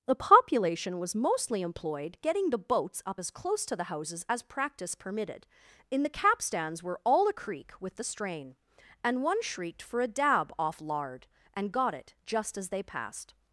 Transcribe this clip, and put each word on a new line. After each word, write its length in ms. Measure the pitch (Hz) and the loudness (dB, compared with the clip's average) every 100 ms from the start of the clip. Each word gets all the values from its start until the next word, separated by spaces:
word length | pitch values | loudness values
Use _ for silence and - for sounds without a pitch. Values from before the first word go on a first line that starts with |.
| - | 0
The 80 | |
population 840 | 254 - 427 - 254 180 165 190 180 | -2 10 10 10 2 2 0 -4 -4
was 160 | 175 | -4
mostly 460 | 214 285 508 - 208 | 0 2 0 0 -2
employed 560 | 175 170 160 143 151 - | -2 -4 -6 -4 -6 -4
getting 280 | 311 392 381 | -2 0 0
the 80 | 233 | -2
boats 460 | - 240 151 - | 2 0 0 -6
up 160 | - 190 | -8 -8
as 120 | 175 | -8
close 360 | - 349 415 - | -6 -4 -2 -2
to 100 | 175 | -4
the 80 | |
houses 400 | 170 156 156 170 - | -4 -6 -6 -10 -4
as 160 | 240 | -6
practice 500 | - - - - 180 | -4 -6 -6 -6 -10
permitted, 540 | - 190 208 208 - _ _ - - _ | -8 -6 -4 -6 -8 _ _ -20 -20 _
in 140 | 269 | 0
the 80 | 285 | 0
capstans 720 | - 403 453 - 180 160 165 | 4 4 4 -2 -2 -4 -6
were 180 | 175 - 233 | -8 -2 4
all 220 | 302 415 | 4 4
a 60 | |
creak 380 | - - 156 - - | 0 -8 -8 -10 -10
with 160 | 185 - | -10 -8
the 80 | |
strain; 520 | - - 202 160 135 127 _ _ - - | -10 -6 -6 -6 -8 -16 _ _ -20 -4
and 180 | 240 254 | -2 0
one 200 | 294 415 | 0 0
shrieked 400 | - - 170 - | -2 -6 -8 -8
for 200 | - 240 | -6 -2
a 60 | 247 | -2
dab 440 | 233 285 226 156 - | 2 4 4 2 -2
off 240 | 156 - | -2 -2
lard, 460 | 156 147 139 127 - _ _ | -4 -4 -4 -10 -18 _ _
and 180 | 196 202 | -6 -2
got 220 | 247 254 | 0 0
it, 200 | 143 - _ - | -2 -14 _ -4
just 320 | 220 208 202 | -2 -2 -8
as 120 | 190 | -6
they 120 | 196 | -6
passed. 520 | 196 135 107 - - _ _ | -6 -8 -8 -10 -18 _ _